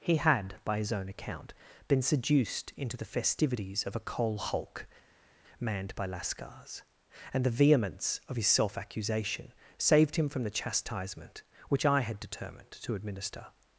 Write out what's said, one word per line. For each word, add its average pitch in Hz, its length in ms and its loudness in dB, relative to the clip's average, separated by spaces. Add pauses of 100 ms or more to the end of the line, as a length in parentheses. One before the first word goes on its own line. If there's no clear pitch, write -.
He 170 120 4
had, 139 400 2 (100)
by 107 140 0
his 107 120 -2
own 98 180 -2
account, - 440 -10 (340)
been 135 140 4
seduced 131 760 2
into 131 220 -4
the 113 80 -6
festivities 117 800 -2
of 104 100 -6
a 117 40 0
coal 110 400 -2
hulk, - 480 -4 (720)
manned 101 380 -2
by 98 100 -2
Lascars, - 800 -8 (500)
and 131 100 2
the 120 140 0
vehemence 131 720 4
of 123 80 -4
his 110 120 0
self - 300 2
accusation 107 760 -4 (240)
saved 151 380 6
him 151 120 2
from 127 140 -2
the 107 100 -2
chastisement - 880 -6 (280)
which 143 180 2
I 139 140 6
had 107 180 -4
determined - 540 -10
to - 200 -6
administer. 98 540 -6 (320)